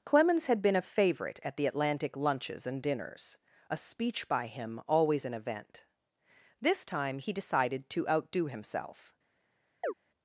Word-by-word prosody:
Clemens 320 +2 +6
had 240 -5 +3
been 200 -1 +5
a 185 - +4
favorite 185 -1 +1
at - - -6
the 145 -1 +2
Atlantic 150 0 0
lunches 140 -2 -1
and 130 +1 -4
dinners 140 -3 -3 0.3
a - - -2
speech 235 0 -1
by 120 -1 0
him 115 0 -9
always 155 -3 +4
an 130 -2 -5
event. 110 -2 -8 0.7
This 365 - +4
time 135 -2 -3
he 210 - -4
decided 135 -9 +1
to 170 - -1
outdo 155 +2 +1
himself. 110 -6 -7
150 Hz, 145 wpm, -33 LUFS, 130-195 Hz, 0.7 s, Clemens